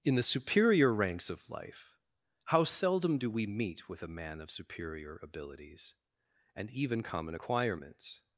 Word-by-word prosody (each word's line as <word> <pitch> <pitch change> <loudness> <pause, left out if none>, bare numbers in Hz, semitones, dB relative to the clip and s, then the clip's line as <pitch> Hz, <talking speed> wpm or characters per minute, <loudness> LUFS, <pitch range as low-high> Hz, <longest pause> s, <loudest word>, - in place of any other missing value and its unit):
In 140 -3 +3
the 125 - +3
superior 150 - +6
ranks 95 -5 -1
of - - -11
life - - -13 0.6
how 165 0 +5
seldom 175 -1 +2
do 125 -2 -2
we 110 0 -2
meet 105 -4 -5
with - - -12
a 85 - -9
man 80 -1 -10
of 80 - -16
superior 80 -2 -6
abilities, 70 +1 -14 0.6
and 100 +4 -9
even 130 -4 -2
common 80 -4 -6
acquirements? 105 - -4
110 Hz, 150 wpm, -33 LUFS, 80-135 Hz, 0.6 s, superior